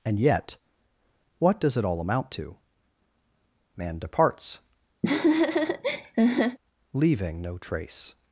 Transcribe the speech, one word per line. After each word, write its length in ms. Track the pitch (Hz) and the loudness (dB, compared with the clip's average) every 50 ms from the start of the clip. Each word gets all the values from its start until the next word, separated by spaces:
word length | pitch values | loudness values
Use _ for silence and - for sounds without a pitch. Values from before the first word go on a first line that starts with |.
| _ | _
And 160 | 117 104 101 | 0 0 2
yet 360 | 117 147 98 82 - - - _ _ _ _ _ _ _ _ _ _ _ _ _ _ _ _ _ | 4 4 2 2 -2 -8 -20 _ _ _ _ _ _ _ _ _ _ _ _ _ _ _ _ _
what 200 | 165 180 202 208 | 2 2 2 2
does 180 | - 147 127 | 0 0 0
it 80 | 123 104 | 0 0
all 160 | 92 87 82 | 0 -2 -2
amount 280 | 82 92 110 131 - - | -2 -2 -2 -2 -4 -6
to? 260 | - - 76 71 - _ _ _ _ _ _ _ _ _ _ _ _ _ _ _ _ _ _ _ _ _ _ _ _ | -10 -12 -12 -12 -14 _ _ _ _ _ _ _ _ _ _ _ _ _ _ _ _ _ _ _ _ _ _ _ _
Man 220 | - 87 87 82 | -10 -8 -8 -8
departs, 600 | 80 78 - - - 160 139 - - - - - - _ _ _ _ _ _ _ _ - - 285 311 - 320 311 320 330 294 330 339 311 320 - - - 539 - - - - _ - 226 240 240 - 220 240 247 - _ _ _ _ _ _ - | -8 -10 -6 2 4 4 4 4 -2 -8 -8 -8 -12 _ _ _ _ _ _ _ _ -2 0 0 2 4 2 4 4 2 2 2 0 -2 -2 -4 -6 -6 -6 -6 -6 -12 -6 _ 4 4 4 4 2 0 0 -2 -6 _ _ _ _ _ _ 0
leaving 480 | 135 151 170 147 101 95 82 80 85 | 2 4 4 4 2 0 -4 -4 -6
no 160 | 85 87 90 | -8 -8 -8
trace." 580 | 90 - - - 80 - - - - - - - _ _ _ | -10 -6 -6 -6 -6 -6 -8 -12 -12 -12 -14 -18 _ _ _